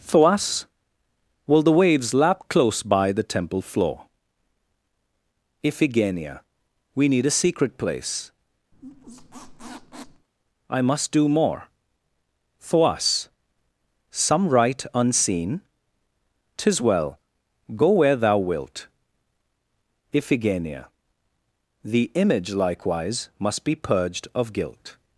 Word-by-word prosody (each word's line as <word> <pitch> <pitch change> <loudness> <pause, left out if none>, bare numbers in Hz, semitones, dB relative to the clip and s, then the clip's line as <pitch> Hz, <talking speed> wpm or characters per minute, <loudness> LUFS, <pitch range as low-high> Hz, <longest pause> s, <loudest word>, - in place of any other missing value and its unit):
THOAS. 170 +5 +3 0.8
Well, 150 +2 +6
the 165 - +5
waves 155 -8 +4
lap 160 +8 +2
close 145 - +2
by 95 -1 +2
the 110 - -1
temple 95 -1 -4
floor. - - -3 1.6
IPHIGENIA. 115 - -1 0.5
We 140 +1 +3
need 130 -1 +2
a - - +2
secret 175 +4 +1
place. - - -5 2.4
I 130 - -1
must 135 +4 0
do 150 -1 +3
more. 150 +1 0 0.9
THOAS. - - +2 0.8
Some 185 +5 +2
rite 125 +1 +2
unseen? 120 - +1 1.0
'Tis 210 -5 +1
well. 115 - 0 0.6
Go - - +4
where 145 -9 +4
thou 105 -3 +2
wilt. 90 -2 -6 1.2
IPHIGENIA. 100 - -2 1.0
The 120 +2 0
Image 170 - +1
likewise 95 +4 -3
must 105 +1 -3
be 150 +1 -1
purged 90 - -3
of 120 -4 -3
guilt. - - -9
125 Hz, 95 wpm, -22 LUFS, 100-150 Hz, 2.4 s, Well